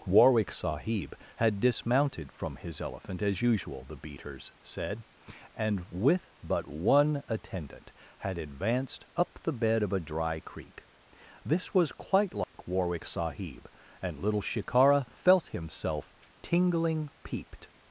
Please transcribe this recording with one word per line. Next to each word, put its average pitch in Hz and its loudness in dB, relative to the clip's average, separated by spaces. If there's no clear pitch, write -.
Warwick 113 6
Sahib 82 -2
had 110 2
dismounted 120 0
from 76 -4
his 85 -8
elephant 80 -6
as 101 0
usual, 98 0
the 73 -10
beaters 71 -10
said, 101 -6
and 104 0
with 123 2
but 82 -2
one 139 2
attendant - -6
had 95 -4
advanced 87 -4
up - -2
the 160 0
bed 113 2
of 95 0
a 98 2
dry 80 -2
creek. - -14
This 160 -2
was 175 4
quite - 0
like - -6
Warwick 87 0
Sahib, 80 -6
and 82 -4
Little 104 0
Shikara 131 2
felt - 4
himself 80 -4
tingling 165 2
peeped. - -8